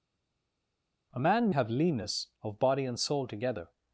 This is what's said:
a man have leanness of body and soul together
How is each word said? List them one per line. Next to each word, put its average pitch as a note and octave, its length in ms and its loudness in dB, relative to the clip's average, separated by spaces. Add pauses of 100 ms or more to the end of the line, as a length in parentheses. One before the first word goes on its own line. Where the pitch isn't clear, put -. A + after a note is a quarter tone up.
(1120)
a A#2+ 80 -4
man G#3 300 4
have C3 180 2
leanness B2 600 0 (120)
of G#2+ 180 -8
body C3+ 260 2
and B2 120 -4
soul C#3 300 -2
together G#2+ 420 -6 (240)